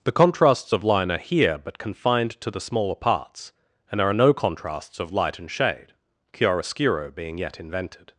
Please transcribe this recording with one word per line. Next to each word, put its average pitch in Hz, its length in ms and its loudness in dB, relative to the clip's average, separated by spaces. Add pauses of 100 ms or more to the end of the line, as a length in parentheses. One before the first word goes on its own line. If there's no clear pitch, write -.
The 127 80 0
contrasts 160 600 4
of 98 100 0
line 98 300 2
are 87 60 0
here 98 440 2
but - 160 -12
confined 117 600 -2
to - 100 -6
the 98 100 -8
smaller 104 340 -4
parts, - 580 -4 (400)
and 101 80 -2
there 98 80 4
are 101 60 2
no 127 180 6
contrasts 82 680 -4
of 85 140 -8
light 90 260 -2
and 85 120 -14
shade, 92 420 -4 (400)
chiaroscuro 90 800 0
being 82 220 -10
yet 87 240 -8
invented. 87 480 -10 (100)